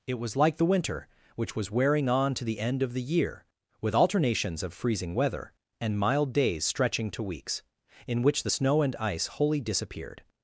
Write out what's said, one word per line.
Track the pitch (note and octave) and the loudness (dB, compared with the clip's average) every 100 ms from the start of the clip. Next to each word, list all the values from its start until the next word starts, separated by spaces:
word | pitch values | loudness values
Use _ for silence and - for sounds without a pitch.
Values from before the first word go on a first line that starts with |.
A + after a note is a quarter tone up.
| - | -6
It | |
was | B2 A#2 | -4 -2
like | C3 D#3 - | 2 2 4
the | |
winter | E3 F#3+ - D2+ - _ _ | 2 2 0 -6 -10 _ _
which | - A2+ | -6 -4
was | - G2 | -2 -2
wearing | G#2+ C#3 D3+ C3 | 2 2 2 2
on | C3 C#3 | 2 2
to | C3 | 0
the | A#2 G#2+ | -2 -2
end | A2+ C3 | -2 0
of | B2+ | -2
the | B2 | -2
year, | B2 E3+ G2+ - _ _ _ _ | 0 0 0 -4 _ _ _ _
with | A2 | 0
alternations | G#2+ E3+ G3+ C3 A2 G2 E2+ | 4 4 4 2 2 -2 -4
of | F2+ | -6
freezing | - B2 G#2 E2+ | -2 -2 0 -2
weather, | F#2 C#3 D#2+ - _ _ _ | 0 0 -2 -10 _ _ _
and | A2+ G#2 | -2 0
mild | G2+ C#3 C#3+ | 2 2 2
days | B2 B2 D#2+ | 2 2 0
stretching | - - B2 - A2 | -4 0 0 0 -4
to | - | -4
weeks, | G2+ D#2+ - - _ _ _ - - | -6 -6 -6 -10 _ _ _ -18 -4
in | A#2+ | 2
which | B2+ D3 | 2 2
the | A2+ | -2
snow | - C3+ D3+ | 0 2 2
and | C#3+ B2 | 2 0
ice | A2 E2 - | -4 -2 -6
wholly | - D3+ D3+ | -2 0 0
disappeared. | A2 G2+ G2+ - C2+ - _ _ | -2 -4 -4 -8 -10 -12 _ _